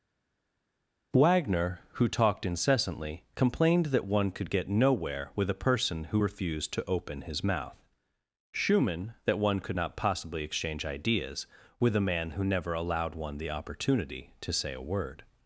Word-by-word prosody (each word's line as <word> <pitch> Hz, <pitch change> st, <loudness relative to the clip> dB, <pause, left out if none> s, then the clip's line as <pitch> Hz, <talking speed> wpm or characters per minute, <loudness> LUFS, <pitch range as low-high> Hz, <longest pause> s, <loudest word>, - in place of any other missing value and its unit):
Wagner, 100 Hz, -, +4 dB
who 120 Hz, -, +3 dB
talked 110 Hz, -5 st, +2 dB
incessantly, 85 Hz, -, 0 dB
complained 165 Hz, +6 st, +4 dB
that 130 Hz, -7 st, +1 dB
one 100 Hz, -1 st, +1 dB
could -, -, -6 dB
get 95 Hz, -1 st, -1 dB
nowhere 100 Hz, -, +2 dB
with 100 Hz, -1 st, +1 dB
a 95 Hz, -1 st, -4 dB
person 115 Hz, -11 st, +2 dB
who 105 Hz, +7 st, +1 dB
refused 95 Hz, -7 st, -2 dB
to -, -, -3 dB
open 85 Hz, -6 st, -3 dB
his -, -, -4 dB
mouth; -, -, -2 dB, 0.7 s
Schumann, 110 Hz, -, +2 dB
that -, -, +2 dB
one 105 Hz, -1 st, +3 dB
could 95 Hz, -, -6 dB
not -, -, -2 dB
possibly 80 Hz, -3 st, -2 dB
exchange 75 Hz, 0 st, -3 dB
ideas 90 Hz, +10 st, -1 dB, 0.3 s
with 120 Hz, -2 st, +3 dB
a 105 Hz, -, +4 dB
man 85 Hz, -4 st, 0 dB
who 100 Hz, -, -4 dB
never 90 Hz, -3 st, 0 dB
allowed 80 Hz, -1 st, -2 dB
one 75 Hz, -2 st, -7 dB
the 80 Hz, +1 st, -5 dB
opportunity 75 Hz, -1 st, -2 dB
to -, -, -5 dB
say -, -, 0 dB
a 65 Hz, -, -9 dB
word. 95 Hz, +6 st, -5 dB
95 Hz, 155 wpm, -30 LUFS, 80-110 Hz, 0.7 s, Wagner